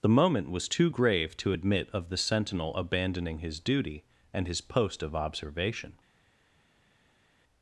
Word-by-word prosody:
The 105 Hz, -, +4 dB
moment 140 Hz, +11 st, +6 dB
was 90 Hz, 0 st, -2 dB
too 170 Hz, 0 st, +4 dB
grave 115 Hz, -, +3 dB
to 100 Hz, -, +1 dB
admit 95 Hz, +1 st, +1 dB
of 95 Hz, -5 st, -4 dB
the 95 Hz, -, -5 dB
sentinel 95 Hz, -4 st, 0 dB
abandoning 90 Hz, -2 st, -1 dB
his 80 Hz, -1 st, -7 dB
duty 120 Hz, -, -1 dB, 0.3 s
and 95 Hz, -2 st, -2 dB
his 85 Hz, -2 st, -2 dB
post -, -, 0 dB
of 80 Hz, +1 st, -6 dB
observation. 80 Hz, +6 st, -3 dB
90 Hz, 140 wpm, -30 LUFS, 80-105 Hz, 0.3 s, moment